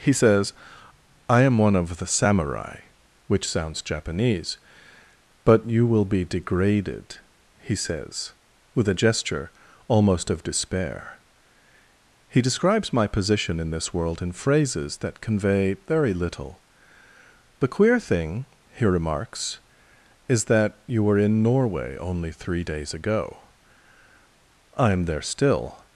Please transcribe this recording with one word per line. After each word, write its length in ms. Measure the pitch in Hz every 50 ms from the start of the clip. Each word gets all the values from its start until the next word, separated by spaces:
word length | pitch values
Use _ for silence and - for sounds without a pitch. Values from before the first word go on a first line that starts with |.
He 120 | - 143 131
says 400 | - 131 110 101 101 98 - - - - - - - - - _ _ _ _ _ _ _ -
I 140 | 120 120 131
am 160 | 139 123 110
one 160 | 107 104 101
of 220 | 92 85 85 87
the 100 | - 92
samurai, 720 | - - - - 101 104 95 78 71 62 53 50 - - - - _ _ _ _ _ _ _ _
which 200 | - 101 95 -
sounds 360 | - - 92 80 80 78 - -
Japanese, 760 | - 80 76 - - 80 90 117 127 107 85 78 - - - _ - - - - - - - - _ _ _ _ _ _ _ _
"but 240 | 120 113 110 110 117
you 160 | 113 113 120
will 200 | 117 117 107 101
be 200 | 95 101 95 87
degraded," 920 | 82 - 90 82 - 95 90 95 101 104 104 92 85 62 52 50 _ - - _ _ _ _ _ _ _ _
he 160 | - - 101
says, 580 | - - - 85 73 - 50 - - - - - _ _ _ _ _ _ _ _
with 160 | 135 107 101
a 80 | 95
gesture 540 | - 113 113 110 - - - 87 71 69 - _ _ - - - _ _
almost 440 | - 117 107 104 101 92 85 - -
of 180 | 92 80 - 82
despair. 680 | 78 - - - - 92 92 71 52 50 - - - _ _ _ _ _ _ _ _ _ _ _ _ _ _ _ _ _ _ _ _ _ _
He 140 | _ - 139
describes 500 | 120 127 - - - 180 214 220 196 -
my 140 | - 123 107
position 540 | 101 - 110 92 101 104 101 - - 85 82
in 100 | 82 80
this 240 | 80 80 - - -
world 300 | 87 82 82 82 - 92
in 80 | 87
phrases 680 | 87 - - 139 143 151 151 127 - 82 71 73 -
that 300 | - - 92 - - -
convey 480 | - 110 98 101 101 98 98 98 95 98 - _
very 280 | - 160 160 147 117 92
little. 480 | 87 87 85 - - 69 67 - _ _ _ _ _ _ _ _ - - _ _ - - - _ _ _ _ _ _
"The 120 | 143 131
queer 280 | - - 202 226 247 240
thing," 480 | - - 98 85 80 78 85 117 135 _ _ _ _ _
he 140 | - - 120
remarks, 720 | 101 90 85 82 80 76 71 110 - - - - - - - _ _ _ _ _ _ _ _ _ _ _ _ _
"is 180 | - 131 110 -
that 340 | - 117 110 107 104 - _ _
you 160 | - 123 110 104
were 160 | 104 101 101
in 240 | 104 104 107 110 110
Norway 520 | 113 127 135 131 113 90 71 60 62 67
only 340 | - - 90 90 87 85 82
three 320 | 80 - - - 87 85 87
days 280 | 85 78 76 73 -
ago." 500 | - 80 78 104 107 107 76 50 - - - _ _ _ _ _ _ _ _ _ _ _ _ _ _ _ _ _ _ _ _ _ _ _ _ _ _
"I 200 | - 135 107 95
am 120 | 90 87
there 220 | 85 78 73 -
still. 560 | - - - 135 143 110 67 58 - - - - _ _